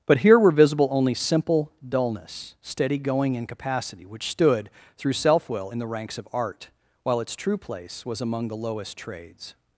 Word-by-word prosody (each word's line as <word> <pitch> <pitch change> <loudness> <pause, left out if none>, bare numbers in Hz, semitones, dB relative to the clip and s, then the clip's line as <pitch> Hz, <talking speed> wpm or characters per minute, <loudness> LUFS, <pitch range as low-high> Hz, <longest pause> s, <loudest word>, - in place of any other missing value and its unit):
But 145 -2 +5
here 225 +4 +9
were 195 -5 +7
visible 150 -2 +6
only 130 -2 +2
simple 160 +2 0 0.2
dullness, 125 -4 -4
steady 140 +2 -2
going 135 -1 -1
incapacity, 120 -5 -7
which 110 +4 -7
stood, 110 - +2 0.3
through 140 - -2
self 160 +4 +3
will, 95 0 -6
in 120 - -8
the 120 - -5
ranks 110 -1 -8
of - - -13
art, - - -5 0.3
while 120 -2 0
its 115 - -7
true 200 +1 -3
place 90 - -12
was 120 0 -7
among 115 -1 -4
the 110 - -8
lowest 110 -3 -7
trades. 85 -1 -14
125 Hz, 180 wpm, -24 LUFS, 110-150 Hz, 0.3 s, here